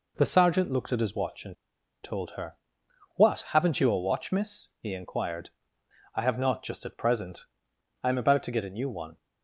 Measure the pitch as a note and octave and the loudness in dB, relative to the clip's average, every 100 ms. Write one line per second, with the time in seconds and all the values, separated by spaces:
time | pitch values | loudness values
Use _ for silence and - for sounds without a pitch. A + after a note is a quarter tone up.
0 | _ - C#3 F3+ F3+ F3+ F3+ C3 - A#2+ | _ 0 4 6 6 4 0 -2 -2 -2
1 | A2 G#2 F2 - G2+ F#2 _ _ _ _ | 0 0 -4 -4 -14 -14 _ _ _ _
2 | - G#2 F2+ - E2 - _ _ _ _ | -8 -6 -6 -8 -10 -12 _ _ _ _
3 | _ - G#3 - - D#3 E3+ - C3 G2 | _ 2 4 4 0 2 2 2 2 2
4 | F#2 B2+ - - G#2+ - - _ A2 F#2 | 0 -2 -2 -2 -2 -4 -8 _ -8 -6
5 | F2+ B2 F#2 E2+ F2 _ _ _ _ _ | -6 -4 -4 -6 -10 _ _ _ _ _
6 | - - A#2+ A#2 C3 B2 - - - - | -8 -2 -2 0 -2 -2 -6 -8 -10 -2
7 | A#2 A#2+ F#2 - - _ _ _ _ _ | 0 0 -2 -10 -18 _ _ _ _ _
8 | B2+ B2+ A#2+ C#3 - A2+ G2 G2+ C3+ F#2 | -2 2 4 2 2 -4 -4 -6 -6 -6
9 | D#2+ - _ _ | -10 -14 _ _